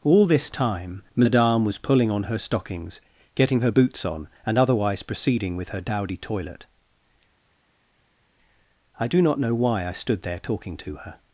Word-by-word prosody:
All 185 +8 +7
this 150 -5 +3
time 100 -7 -4
Madame 120 -2 +5
was 105 -2 -1
pulling 130 -5 +3
on 105 -1 -1
her 110 +2 -4
stockings, 85 -3 -5 0.3
getting 130 -2 +3
her 120 -1 +2
boots 130 +3 +3
on, 80 -1 -6 0.2
and 110 +2 0
otherwise 105 -7 +2
proceeding 100 -7 -1
with 90 - -8
her 95 -3 -6
dowdy 100 0 -4
toilet. - - -8 2.3
I 115 - -1
do 180 - +3
not 150 -5 +3
know 115 -4 0
why 115 -6 0
I - - -5
stood 105 +1 -3
there 85 -1 -6
talking - - -6
to - - -10
her. - - -15
115 Hz, 165 wpm, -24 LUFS, 95-130 Hz, 2.3 s, All